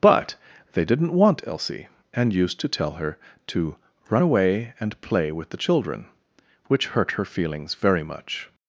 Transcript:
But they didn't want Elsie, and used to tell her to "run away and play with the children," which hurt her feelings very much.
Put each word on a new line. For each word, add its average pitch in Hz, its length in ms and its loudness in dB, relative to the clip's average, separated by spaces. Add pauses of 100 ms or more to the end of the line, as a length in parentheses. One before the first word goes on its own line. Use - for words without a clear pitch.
But - 340 4 (380)
they 85 100 0
didn't 151 300 2
want 190 340 4
Elsie, - 400 -8 (260)
and 120 200 0
used 90 260 0
to - 80 -4
tell 76 260 -4
her 78 240 -6 (300)
to 80 300 -4 (320)
"run 117 140 2
away 117 580 2
and 107 220 -6
play 80 320 -2
with 80 180 -10
the - 80 -10
children," 87 500 -2 (600)
which 135 200 0
hurt - 240 0
her 101 140 -4
feelings 78 500 -6
very 95 280 2
much. - 460 -12 (200)